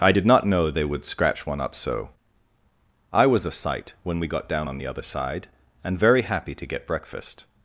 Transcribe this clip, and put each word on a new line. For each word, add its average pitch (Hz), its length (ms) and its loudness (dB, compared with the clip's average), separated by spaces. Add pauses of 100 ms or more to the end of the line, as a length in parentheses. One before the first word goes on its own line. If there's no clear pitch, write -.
I 95 80 8
did 95 160 4
not 120 220 6
know 87 220 4
they 76 160 0
would 71 180 -4
scratch - 420 0
one 71 140 -6
up 65 160 -6
so. 55 320 -4 (1040)
I 113 140 4
was 110 200 4
a 80 60 -2
sight - 500 -6
when 87 160 -4
we 82 100 -2
got 78 200 -4
down 76 220 -2
on 67 100 -8
the 67 100 -8
other 65 180 -8
side, 71 440 -6 (380)
and 92 120 -2
very 113 260 6
happy 87 300 -4
to - 120 -10
get 69 200 -8
breakfast." - 600 -8 (180)